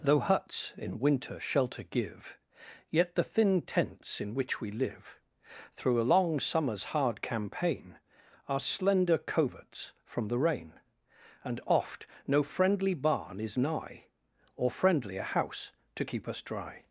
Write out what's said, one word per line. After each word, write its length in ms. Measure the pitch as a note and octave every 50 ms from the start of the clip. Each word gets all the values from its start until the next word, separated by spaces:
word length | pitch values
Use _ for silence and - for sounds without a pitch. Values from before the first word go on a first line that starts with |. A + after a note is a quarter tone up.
| -
"Though 160 | C#3 D3+ C#3+
huts 540 | - - F#3+ - - - - - - - -
in 200 | - - F#2+ F#2
Winter 420 | G#2 B2 D3 D3 B2+ - - G2+ E2
shelter 440 | - - - D3 C3 B2 - - F#2
give, 560 | - - B2+ G#2+ F2 - - - - - _ _ _ _ - - - - - _ _
Yet 240 | - D#3 F3+ - _
the 100 | - -
thin 380 | - - A3 A3 G3+ F#3+ F3
tents 580 | - - - F3+ C3+ G#2 F#2 _ - - - -
in 140 | G#2 G#2 A2
which 260 | C3 C3 - - -
we 120 | A2+ G#2
live, 480 | G#2 A2+ C3 G#2 - - - - - _ _ _ _ _ _ - - - - -
Through 300 | _ - - B2+ B2 A#2
a 20 | A2+
long 360 | B2 E3 F#3+ F#3 E3+ D#3+ C#3
summer's 460 | - - - E3 D#3 B2+ A2 G2+ -
hard 360 | - - D3+ C#3 B2 A2 -
campaign, 800 | - - B2+ A2 G#2+ G2 - - F3 F3 C3 - F2 F2+ F2 - _ _ _ _ _ - - _ _
Are 120 | - C#3 C3+
slender 600 | - - - - F#3 G3 G3 F#3 F#3 F3 E3 D#3
coverts 760 | - - - - D3+ B2 - - - _ - - - - _ _ _
from 240 | _ - A#2+ A2
the 120 | G#2 A#2+ B2
rain, 400 | C#3 E3 D3 F2 E2 D#2+ - - _ _ _ _ _ _ _ - - - - _ -
And 180 | B2+ A#2+ A#2+ -
oft 400 | - F3 C#3 - - - - - _ - - _
no 160 | - C3+ D3
friendly 540 | D3 - - - F#3 F#3+ G3+ F#3 F#3+ G3 F3+
barn 440 | C#3 C3 D#3 C#3+ G#2+ D#2+ - G2 G2
is 200 | A2 A2 -
nigh 480 | B2+ B2+ D#3 E3 - - - A#2 - - _ _ _ _ _ _ _ _ _ _
Or 160 | - B2+ B2
friendlier 520 | - - - F#3+ F3+ C#3+ A#2+ G2 F#2+ F#2 F#2+
house 500 | - - F3 - - - - - - _ _ _ _ _
to 100 | - C#3
keep 240 | - - A2+ -
us 160 | A#2 A2+ - -
dry. 420 | - A2+ G#2 E2+ D#2+ - - _ _